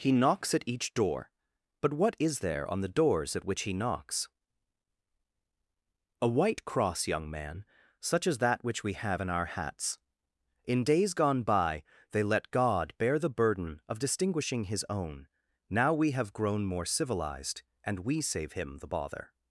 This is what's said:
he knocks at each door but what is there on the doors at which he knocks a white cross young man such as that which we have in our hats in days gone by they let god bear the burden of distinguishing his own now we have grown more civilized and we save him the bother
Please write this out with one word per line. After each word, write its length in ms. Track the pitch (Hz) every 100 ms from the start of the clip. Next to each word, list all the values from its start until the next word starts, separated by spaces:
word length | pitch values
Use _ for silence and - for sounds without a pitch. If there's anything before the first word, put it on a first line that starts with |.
he 100 | 139
knocks 440 | 131 131 196 -
at 120 | 156 -
each 280 | 123 -
door 340 | - 95 67 - _ _ _ _ _
but 140 | 143
what 220 | 147 214 -
is 220 | 160 143
there 280 | 90 73 71
on 140 | 95
the 140 | 95
doors 400 | 147 160 90 71
at 100 | -
which 240 | 90 95 -
he 100 | 92
knocks 500 | 120 87 - - - _ _ _ _ _ _ _ _ _ _ _ _ _ _ _ _ _ _ _
a 80 | 120
white 380 | 120 202 220
cross 400 | - 135 98 -
young 240 | - 80 78
man 360 | 78 76 85 - _ _ _
such 260 | - -
as 140 | 185 127
that 240 | 120 120
which 200 | 120 113
we 100 | 104
have 280 | 92 107 90
in 100 | 92
our 180 | 87 87
hats 520 | - 76 - - - _ _ _ _ _ _
in 220 | - 123
days 280 | 120 160 208
gone 300 | 175 147 135
by 400 | 113 101 85 78 - - _
they 120 | 107
let 300 | 104 107 -
god 400 | 127 127 95 76 -
bear 220 | 113 151
the 160 | 165
burden 460 | 117 113 98 85 78 -
of 100 | 110
distinguishing 720 | 165 - 185 165 - 123 95
his 140 | 104 -
own 380 | 101 82 71 71 _ _ _ _
now 240 | 101 135
we 200 | 156 156
have 240 | 131 104 -
grown 280 | 104 104
more 200 | 98 90
civilized 800 | 85 - 143 95 76 69 67 - _ _
and 180 | - 95
we 200 | 101 156
save 320 | - 87 78
him 240 | - 73 71
the 80 | 73
bother 440 | 82 71 - - _ _